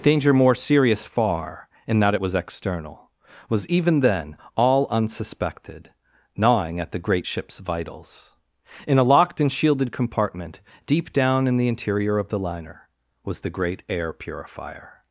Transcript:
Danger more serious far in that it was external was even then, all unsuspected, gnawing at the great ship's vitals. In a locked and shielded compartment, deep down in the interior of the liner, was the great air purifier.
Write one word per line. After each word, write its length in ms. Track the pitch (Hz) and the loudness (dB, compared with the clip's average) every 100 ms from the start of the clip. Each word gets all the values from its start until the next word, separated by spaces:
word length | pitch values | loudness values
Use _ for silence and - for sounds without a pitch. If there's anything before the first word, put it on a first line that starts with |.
Danger 320 | 147 151 143 | 4 4 4
more 220 | 131 127 | 6 6
serious 500 | 120 - 147 127 104 | 4 2 4 4 2
far 640 | - - 107 82 82 - - _ | -2 -2 0 0 -6 -12 -20 _
in 140 | - 110 | -2 2
that 160 | 101 | 4
it 60 | 101 | 2
was 140 | 95 | 0
external 760 | 90 - - 101 87 76 76 _ _ _ - - | -2 -4 -8 -6 -6 -8 -16 _ _ _ -20 -4
was 180 | 110 - | -4 0
even 340 | 175 170 156 | 0 2 4
then, 360 | 127 92 76 - - | 4 2 -4 -16 -8
all 320 | - 123 135 139 | 0 2 2 2
unsuspected, 1000 | 113 110 - 107 - 85 - - 80 - _ _ _ _ - | 0 0 -2 -8 -4 -6 -6 -18 -18 -20 _ _ _ _ 2
gnawing 420 | 110 117 82 87 | 4 4 0 -4
at 120 | 85 | -4
the 80 | 90 | -6
great 280 | 95 92 | 0 -2
ship's 360 | - - - - | -2 -8 -8 -10
vitals. 760 | 90 85 80 - - - - _ _ _ _ - - | -6 -6 -6 -12 -16 -18 -20 _ _ _ _ -14 0
In 120 | 135 | 2
a 60 | |
locked 360 | 123 139 175 - | 6 4 4 0
and 100 | 147 | 0
shielded 420 | - 156 139 123 | 2 0 2 -2
compartment, 680 | - 120 - 104 87 98 - _ - | -2 -4 -2 -4 -4 -12 -14 _ -20
deep 280 | - 160 165 | -2 -2 0
down 340 | 139 131 131 131 | 0 2 2 2
in 100 | 123 | 2
the 120 | 123 | 0
interior 500 | 117 - 101 104 104 | -2 -2 -2 0 -2
of 100 | 101 | -2
the 100 | 101 | -4
liner, 500 | 92 85 80 80 _ _ _ _ | -4 -6 -12 -18 _ _ _ _
was 160 | - 90 | -8 -6
the 100 | 92 | -6
great 340 | 82 87 95 - | -4 -4 -4 -6
air 240 | 90 80 | -4 -4
purifier. 920 | - - 73 - - 73 76 - - _ | -8 -12 -12 -12 -12 -12 -14 -18 -20 _